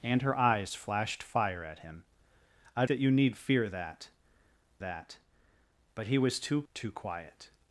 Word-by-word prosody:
and 125 +2 +2
her 135 0 +1
eyes 115 -7 +4
flashed 105 +1 -3
fire 90 -4 -1
at 80 -1 -12
him. 80 +1 -16 0.7
"I 125 - +4
that 135 -1 +1
you 135 0 +4
need 130 -4 +5
fear 125 -3 +2
that 90 -3 -9 0.7
that." - - -9 0.8
But 110 -1 -7
he 135 +3 +3
was 130 -1 +3
too 145 +3 -1
too 115 - -7
quiet. - - -10
120 Hz, 155 wpm, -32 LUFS, 100-130 Hz, 0.8 s, need